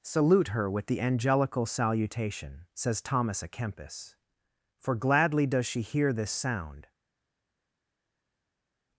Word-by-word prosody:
Salute 165 +4 +4
her 105 -2 -1
with 105 +1 -4
the 125 -4 -1
angelical 130 +1 +1
salutation, 110 - -3
says 115 -4 -2
Thomas 120 -7 -1
a 80 - -10
Kempis, 110 -2 -9 0.6
for 130 -2 -2
gladly 145 +4 +4
does 130 -3 0
she 120 - -3
hear 140 +4 0
this 110 -3 -3
sound. 85 - -4
120 Hz, 115 wpm, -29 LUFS, 105-135 Hz, 0.6 s, Salute